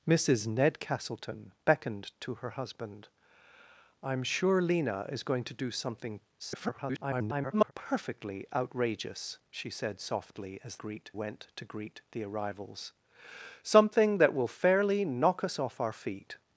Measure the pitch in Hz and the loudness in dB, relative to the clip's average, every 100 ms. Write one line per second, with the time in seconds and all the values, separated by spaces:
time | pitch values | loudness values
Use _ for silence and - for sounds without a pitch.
0 | - 160 - 120 110 110 147 156 - 139 | 4 2 4 2 2 4 4 2 -6 -4
1 | - 117 - 110 104 _ - 151 123 101 | -4 -8 -8 -10 -14 _ 4 4 2 -8
2 | 98 _ - 113 123 135 120 - 110 104 | -10 _ -10 -6 -8 -6 -8 -8 -12 -12
3 | - _ _ _ - - - - _ _ | -18 _ _ _ -20 -20 -20 -20 _ _
4 | 135 131 127 - 180 185 170 175 131 98 | -4 -2 -2 0 4 4 4 2 2 -2
5 | - 139 - 127 120 120 127 - 131 113 | -4 -6 0 -2 -2 -6 -6 -4 -6 -6
6 | 120 104 _ _ - - - - 139 135 | -8 -10 _ _ -12 -6 -6 -4 -6 -4
7 | 139 127 107 143 139 214 208 - - 254 | -2 -2 -2 -2 -2 2 2 0 -4 -4
8 | - - 104 98 - 131 127 123 120 104 | -4 -8 -8 -8 -4 -4 -2 0 -2 -2
9 | 110 101 - - _ - 120 - 117 95 | -8 -8 -12 -12 _ -12 -10 -6 -6 -6
10 | - 107 - - 98 95 120 - 107 107 | -4 -4 -6 -12 -10 -10 -12 -10 -10 -10
11 | - 101 107 107 - - 110 107 107 - | -12 -8 -8 -8 -16 -14 -12 -10 -10 -14
12 | _ 120 101 107 104 98 101 104 - _ | _ -8 -6 -4 -4 -6 -12 -12 -14 _
13 | _ - - - - - - 214 214 - | _ -20 -20 -16 -18 -14 8 8 8 4
14 | 214 202 151 139 120 - 180 190 202 202 | 4 6 6 6 -2 2 4 6 4 2
15 | 190 123 160 180 185 - 131 - 117 - | 0 4 2 2 -4 -2 -4 -2 -4 -2
16 | - 98 - - _ | -8 -8 -12 -18 _